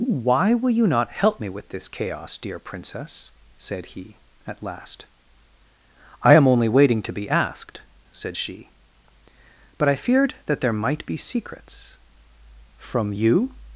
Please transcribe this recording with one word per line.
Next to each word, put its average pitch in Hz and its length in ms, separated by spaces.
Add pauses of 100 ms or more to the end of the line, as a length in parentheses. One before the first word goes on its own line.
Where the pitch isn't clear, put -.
"Why 156 520
will 247 160
you 226 160
not 120 240
help - 280
me 107 80
with 98 220
this - 180
chaos, 85 480
dear 92 220
Princess?" - 760 (240)
said 92 320
he, 98 300 (300)
at - 160
last. - 420 (1200)
"I 123 100
am 147 140
only 120 200
waiting 120 360
to 98 100
be 101 160
asked," - 540 (280)
said - 260
she; - 360 (1040)
"but 143 120
I 139 60
feared 262 400 (100)
that - 160
there 120 120
might 110 320
be 165 120
secrets" - 800 (800)
"From 107 360
you?" 113 440 (200)